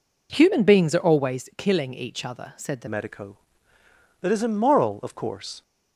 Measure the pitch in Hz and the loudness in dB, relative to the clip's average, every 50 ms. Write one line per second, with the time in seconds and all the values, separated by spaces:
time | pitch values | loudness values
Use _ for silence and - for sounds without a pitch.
0 | _ _ _ _ _ _ - - 320 381 427 302 196 185 208 190 175 151 156 175 | _ _ _ _ _ _ 4 4 4 4 6 4 6 6 6 6 6 2 0 0
1 | - 175 156 147 135 131 127 131 - - _ - - 202 196 170 139 127 127 - | 4 4 4 4 2 -2 -4 -6 -10 -12 _ -6 -2 0 0 0 -2 -6 -8 -10
2 | 127 113 - - - 123 123 - - - - - - - 147 117 - 107 110 104 | -10 -10 -10 -10 -10 -10 -10 -12 -16 -18 -16 -14 -10 -10 -10 -8 -8 -8 -8 -6
3 | 104 107 - - 104 98 101 _ _ _ _ _ _ _ _ _ _ _ _ _ | -8 -8 -12 -14 -16 -16 -16 _ _ _ _ _ _ _ _ _ _ _ _ _
4 | _ _ _ _ - 180 220 202 226 240 214 202 226 269 302 233 131 107 101 107 | _ _ _ _ -2 -2 -2 0 -2 -2 -2 0 2 4 4 4 2 0 -2 -8
5 | - 113 - - - 104 101 98 - - - - _ _ _ _ _ _ _ | -12 -14 -10 -8 -8 -8 -8 -10 -14 -16 -16 -18 _ _ _ _ _ _ _